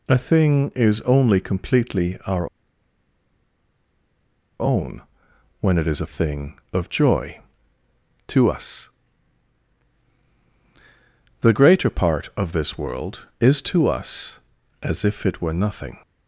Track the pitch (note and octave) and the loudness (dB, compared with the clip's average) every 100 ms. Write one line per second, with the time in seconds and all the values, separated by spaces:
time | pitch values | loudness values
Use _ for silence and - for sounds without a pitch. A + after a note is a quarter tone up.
0 | - C3 - D#3+ D#3 C#3+ C#3 - A2+ G#2+ | 0 0 4 4 4 2 0 2 2 2
1 | - C3+ B2+ G2 - F#2+ - B2+ A2+ G2 | 2 4 4 2 0 -6 0 0 0 -2
2 | F2 F2+ - F#2 F2 _ _ _ _ _ | -2 -4 -6 -4 -4 _ _ _ _ _
3 | _ _ _ _ _ _ _ _ _ _ | _ _ _ _ _ _ _ _ _ _
4 | _ _ _ _ _ _ F#2+ A#2 C2+ G1+ | _ _ _ _ _ _ -2 -2 -4 -12
5 | - _ _ _ _ _ G2 F2 D#2+ D2+ | -20 _ _ _ _ _ 0 2 0 -2
6 | D#2+ - D#2+ C#2+ C#2+ - _ F#2+ F2 - | -6 -4 -4 -4 -10 -14 _ -6 -6 0
7 | D3 D2+ C#2+ - _ _ _ _ _ _ | 2 2 -4 -16 _ _ _ _ _ _
8 | _ _ - C3+ A#2 C#2 - - - _ | _ _ -2 2 2 0 -10 -14 -18 _
9 | _ _ _ _ _ _ _ _ _ _ | _ _ _ _ _ _ _ _ _ _
10 | _ _ _ _ _ _ _ - - _ | _ _ _ _ _ _ _ -20 -20 _
11 | _ _ _ _ A2+ A2 C#3+ F#3 A2+ - | _ _ _ _ 2 6 6 6 0 0
12 | F2 D#2 - - F2+ E2 D2 - C#2 B1+ | 0 0 -6 -6 -4 -2 -4 -6 -8 -6
13 | E2+ - - _ B2 D3 - F3+ B2 C2+ | -10 -12 -20 _ 2 2 -2 0 0 -2
14 | - - - - _ _ _ _ - E2 | -6 -8 -8 -12 _ _ _ _ -6 -2
15 | G#2 - G2 - E2+ E2+ G#2 - C2 A#1+ | -2 -2 -4 -2 -4 -2 -4 -6 -14 -14
16 | _ _ | _ _